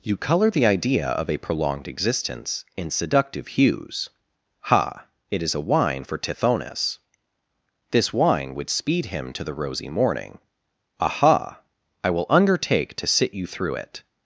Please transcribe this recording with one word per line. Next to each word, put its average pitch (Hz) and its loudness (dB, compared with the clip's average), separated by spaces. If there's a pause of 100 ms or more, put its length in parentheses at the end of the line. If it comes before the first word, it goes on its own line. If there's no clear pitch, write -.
"You 104 -2
colour 196 2
the 151 4
idea 98 2
of 80 -2
a 76 0
prolonged 73 -2
existence 67 -4 (100)
in 85 -6
seductive 82 0
hues. - 0 (520)
Ha! - 2 (240)
It 87 -2
is 80 -2
a 76 -2
wine 78 0
for - -6
Tithonus. - -2 (960)
This 120 2
wine 92 0
would 71 -6
speed 156 -2
him 69 -6
to - -8
the 73 -6
rosy 69 -6
Morning 73 -2 (600)
aha!" - 2 (420)
"I 95 2
will 85 2
undertake 165 4
to - -6
sit - 0
you 92 -4
through 82 -4
it - -10 (240)